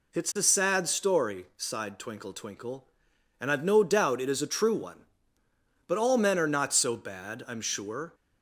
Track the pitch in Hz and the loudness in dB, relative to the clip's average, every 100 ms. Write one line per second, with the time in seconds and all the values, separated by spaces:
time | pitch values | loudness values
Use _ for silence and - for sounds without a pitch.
0 | _ 170 165 208 - 202 190 190 170 - | _ -4 -4 2 2 4 4 2 0 0
1 | 196 175 110 95 90 _ - 113 104 101 | 2 2 2 -4 -12 _ -8 -6 -6 -8
2 | - 107 101 92 107 98 120 135 _ _ | -12 -10 -12 -12 -14 -10 -10 -10 _ _
3 | _ _ _ _ 127 143 175 214 180 208 | _ _ _ _ -2 0 4 4 6 4
4 | 165 123 131 135 147 - 214 196 92 - | 4 0 -2 -2 -4 0 0 0 -6 -14
5 | _ _ _ _ _ _ _ _ - 185 | _ _ _ _ _ _ _ _ -4 0
6 | 240 254 202 185 156 143 135 - 131 113 | 4 4 4 2 2 0 2 2 0 -4
7 | 107 95 98 117 123 117 107 - 101 120 | -8 -12 -10 -12 -10 -8 -6 -6 -6 -8
8 | 165 _ _ _ | -10 _ _ _